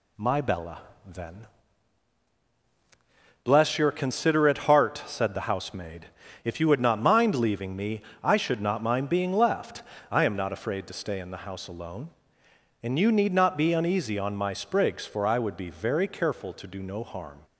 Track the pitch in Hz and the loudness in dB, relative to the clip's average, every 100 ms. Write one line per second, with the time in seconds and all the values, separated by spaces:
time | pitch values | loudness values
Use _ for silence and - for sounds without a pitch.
0 | _ - 110 143 127 87 85 82 - - | _ -4 0 0 0 -2 -2 -12 -16 -20
1 | 98 87 82 92 113 _ _ _ _ _ | -14 -12 -10 -12 -20 _ _ _ _ _
2 | _ _ _ _ _ _ _ _ _ _ | _ _ _ _ _ _ _ _ _ _
3 | _ _ _ _ - 143 156 - 151 - | _ _ _ _ 6 6 6 2 0 2
4 | 131 - 165 156 151 139 - 147 113 - | -4 0 2 4 4 4 6 6 6 -2
5 | - - 110 98 104 98 - 98 85 82 | -14 -2 -2 -2 -2 -4 -4 -10 -12 -14
6 | - _ - - 117 - 160 139 123 107 | -18 _ -20 -6 -6 0 2 4 4 4
7 | 131 220 233 143 113 98 95 95 104 110 | 4 4 4 2 0 0 -4 -4 -4 -6
8 | - - 127 208 - 117 104 110 113 127 | -10 -6 0 0 0 0 0 0 0 -2
9 | 139 180 180 190 233 - - - - - | 0 -2 0 2 2 0 -8 -16 -18 -20
10 | - 127 151 98 98 95 - 98 92 - | -2 0 2 0 -4 -4 -4 -6 -6 -10
11 | - 98 90 92 101 92 - 85 85 92 | -6 -6 -6 -10 -10 -10 -10 -10 -10 -10
12 | 165 _ _ _ _ _ _ _ 117 135 | -12 _ _ _ _ _ _ _ -2 2
13 | 214 220 202 185 185 147 160 165 170 190 | 4 4 4 4 4 4 2 2 2 0
14 | 117 101 98 101 101 95 - 190 147 87 | 0 -2 -2 -2 -2 -4 -2 2 2 0
15 | - 107 101 123 110 95 87 82 110 151 | -8 -2 2 2 0 -4 -10 -4 -2 0
16 | 196 - 165 - 98 - 95 98 95 101 | -2 -2 -2 -2 -8 -10 -12 -10 -8 -8
17 | 117 98 78 71 73 | -8 -10 -10 -16 -20